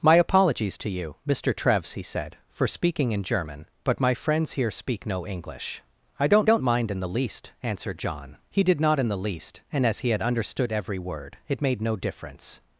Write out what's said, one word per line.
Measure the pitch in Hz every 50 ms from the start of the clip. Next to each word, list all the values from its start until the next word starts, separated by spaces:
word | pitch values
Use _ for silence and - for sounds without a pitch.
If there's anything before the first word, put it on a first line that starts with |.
| -
"My | 156 165
apologies | 175 170 - - 190 196 165 120 - 113 98 - -
to | - 110
you, | 92 90 85 78 - _ _
Mister | 139 143 - - 135 120
Treves," | - - 135 110 98 87 - -
he | -
said, | 90 - - 87 76 76 - - _ _
"for | _ - 135
speaking | 117 - - - 175 165 - 139 120
in | 107 101
German, | 95 - 120 95 82 76 73 73 78 _ _ _ _
but | - 120 -
my | 135 127 127
friends | - - - 151 160 160 - -
here | 139 123 110
speak | - - - - 120 - -
no | 110 98 92 80
English." | 95 98 90 85 90 65 - - - - - _ _ _ _ _ _ _ -
"I | 139
don't | 147 202 214
don't | 175 - 170 160
mind | 131 127 117 120 120 104
in | 101 92
the | 92 90
least," | 92 123 135 113 - - - - - _
answered | - 117 104 - - 113 90 -
John. | - 98 78 73 69 69 71 - _ _
He | - 196 185
did | 180 175 143
not | 156 156 156 143
in | 127 113
the | 104 95
least, | 95 107 90 82 - - - - _ _
and | - 139 127
as | 117 107 -
he | - 123 110
had | 101
understood | 104 120 123 117 107 - - - 127 110
every | 110 107 98 - 101 92
word | 90 90 82 73 71 71 - - _ -
it | 139 113
made | - 135 127 101
no | 110 113 110 98
difference. | - 101 - - - 71 69 - - - - - _ _ _